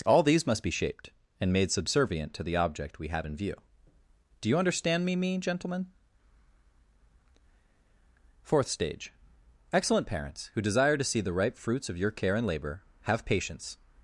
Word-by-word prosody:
all - - +8
these 155 +1 +5
must 110 0 +1
be 90 - -1
shaped, - - -3 0.3
and 90 -1 +1
made 95 -2 +3
subservient 95 - +1
to - - -7
the 85 - -3
object 80 -4 -1
we 80 -1 -7
have 80 -1 -4
in 75 -1 -7
view. 100 +1 -4 0.9
Do 110 - 0
you 155 - +5
understand 175 -1 +2
me 180 0 +1
me, 185 +1 0
gentlemen? 180 0 -3 2.5
Fourth - - +2
Stage. - - -4 0.6
Excellent - - +3
parents, 70 -1 -7
who 110 - -1
desire 130 +8 +4
to 135 - 0
see 115 -3 +1
the 90 -4 -3
ripe 95 - +1
fruits 125 +4 -3
of 85 - -6
your 105 +4 0
care 100 -2 0
and 115 +1 0
labor, 75 -5 -4 0.2
have - - 0
patience! - - -2
105 Hz, 165 wpm, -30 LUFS, -, 2.5 s, all